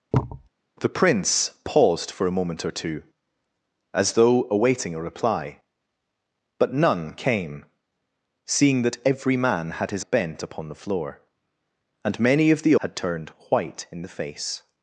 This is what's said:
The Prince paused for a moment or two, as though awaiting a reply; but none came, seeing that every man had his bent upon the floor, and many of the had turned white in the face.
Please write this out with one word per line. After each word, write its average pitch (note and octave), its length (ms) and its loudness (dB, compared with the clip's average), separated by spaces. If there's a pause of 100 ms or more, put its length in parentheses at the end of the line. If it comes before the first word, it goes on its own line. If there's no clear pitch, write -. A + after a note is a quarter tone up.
(800)
The - 80 -2
Prince - 760 0
paused G2 480 4
for F#2 160 -2
a F2+ 40 0
moment F2 320 -4
or F2 60 -2
two, D#2 320 -8 (920)
as G2+ 200 0
though B2 360 4
awaiting G#2 460 0
a D#2+ 80 -6
reply; E2 580 -4 (1000)
but A#2+ 120 2
none A2 420 0
came, F2+ 520 -4 (800)
seeing C3+ 360 2
that A#2 220 -2
every C3 320 0
man F#2+ 360 -2 (100)
had G2 80 -4
his F#2+ 140 -6
bent F2+ 440 -2
upon D#2+ 260 -12
the D2+ 120 -14
floor, E2 400 -6 (840)
and G#2 120 -2
many C#3+ 340 4
of D3+ 120 2
the D3+ 180 6
had F#2 140 -6
turned E2 360 -6 (180)
white F#2 420 -2
in E2+ 120 -10
the F2+ 100 -12
face. - 500 -10 (200)